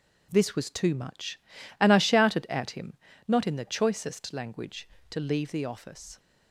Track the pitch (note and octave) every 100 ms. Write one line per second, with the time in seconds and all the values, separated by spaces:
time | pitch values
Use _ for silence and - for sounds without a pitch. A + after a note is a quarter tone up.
0 | _ _ _ F#3+ G3+ - - - F3+ C#3
1 | B2+ - - - _ - - - G#3 G3+
2 | - A3+ A3 F3 - C#3+ B2 - - -
3 | - - - A#3+ G3 C#3+ A#2+ - A3 G#3
4 | C#3+ - - C#3 A#2 A2+ A#2 - - -
5 | _ D#3+ C#3+ D3 D3 D#3+ C3+ A#2+ - -
6 | - - _ _ _